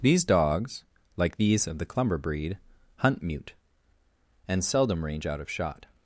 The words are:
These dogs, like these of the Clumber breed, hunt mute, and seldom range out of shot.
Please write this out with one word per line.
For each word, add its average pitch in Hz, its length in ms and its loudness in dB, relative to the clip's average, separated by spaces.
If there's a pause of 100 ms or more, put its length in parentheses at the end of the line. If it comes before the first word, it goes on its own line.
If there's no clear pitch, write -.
These 160 240 4
dogs, 85 580 2 (320)
like 87 220 -2
these 107 300 2
of 82 100 -8
the 85 80 -4
Clumber 113 320 0
breed, 78 400 -4 (400)
hunt 135 240 2
mute, 80 320 -8 (920)
and 92 160 0
seldom 104 420 0
range 76 220 -4
out 73 120 -4
of 73 100 -12
shot. 80 360 -8 (200)